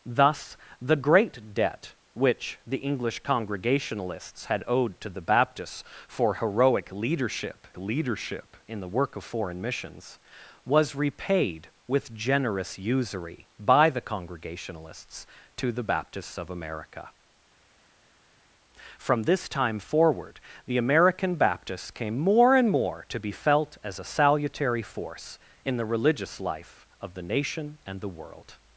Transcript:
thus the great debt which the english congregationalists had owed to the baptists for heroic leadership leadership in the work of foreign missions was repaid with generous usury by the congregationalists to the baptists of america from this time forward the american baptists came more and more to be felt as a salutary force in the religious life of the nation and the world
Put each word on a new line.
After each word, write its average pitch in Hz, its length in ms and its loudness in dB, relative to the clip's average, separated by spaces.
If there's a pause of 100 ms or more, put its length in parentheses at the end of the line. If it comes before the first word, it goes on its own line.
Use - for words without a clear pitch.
thus 139 520 2 (240)
the 131 140 4
great 139 580 4
debt - 420 0 (180)
which - 540 0
the 120 120 -2
english 123 400 -2
congregationalists 104 1300 -2
had 104 220 -2
owed 120 320 0
to 107 100 -8
the 92 120 -8
baptists 107 640 0 (240)
for 107 280 0
heroic 110 560 2
leadership 113 840 -4
leadership 104 920 -4
in 110 140 -8
the 90 80 -8
work 123 280 0
of 95 80 -10
foreign 92 360 -4
missions 90 580 -8 (460)
was 139 300 2
repaid 139 760 -2 (160)
with 127 260 -2
generous 110 680 -2
usury 98 680 -4 (100)
by 131 300 6
the 127 140 -2
congregationalists 85 1200 -10 (300)
to 127 140 0
the 117 120 -4
baptists 90 540 -4
of 87 140 -8
america 80 600 -10 (1900)
from 117 240 2
this 170 260 2
time 117 300 0
forward 147 640 2 (240)
the 123 140 0
american 175 560 4
baptists 95 560 -2
came 113 280 -4
more 233 380 6
and 240 140 4
more 92 400 0
to 117 100 -4
be 104 100 -4
felt 147 520 2
as 98 160 -8
a 92 60 -10
salutary 143 760 2
force - 560 -10 (240)
in 131 140 -2
the 117 80 -2
religious 113 560 0
life 82 460 -6 (160)
of 92 100 -10
the 92 100 -10
nation 143 600 -4
and 98 160 -10
the 95 140 -8
world 82 440 -16 (180)